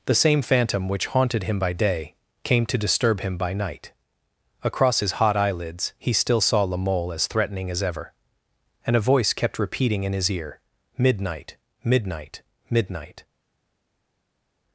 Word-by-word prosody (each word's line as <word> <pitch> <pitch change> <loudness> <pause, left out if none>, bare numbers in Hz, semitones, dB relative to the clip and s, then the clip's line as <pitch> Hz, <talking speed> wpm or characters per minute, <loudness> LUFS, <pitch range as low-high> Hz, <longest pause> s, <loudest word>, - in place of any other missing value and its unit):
The 130 - +2
same 150 +4 +5
phantom 115 -7 +1
which 100 -2 -1
haunted 130 -5 +1
him 100 +2 -2
by 90 -2 -1
day 85 -5 -1 0.3
came 120 -2 +3
to 125 - 0
disturb 110 0 +2
him 95 -2 -4
by 90 0 -2
night; 95 -6 -6 0.7
across 130 -5 +2
his 100 -3 0
hot 110 -2 +2
eyelids 90 -4 -2
he 120 - -2
still 115 +2 +3
saw 105 0 +4
La 90 -2 -3
Mole 90 -2 -2
as 80 -1 0
threatening 100 -4 -2
as 90 +2 -2
ever, 90 -6 -5 0.7
and 120 - +2
a - - +5
voice 130 -1 +3
kept - - -3
repeating 110 -6 -1
in 95 0 -2
his 95 -2 +1
ear: 80 -7 -6 0.4
"Midnight, 100 - -1 0.3
midnight, 95 - -1 0.3
midnight!" 95 -9 -3
100 Hz, 155 wpm, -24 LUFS, 90-115 Hz, 0.7 s, same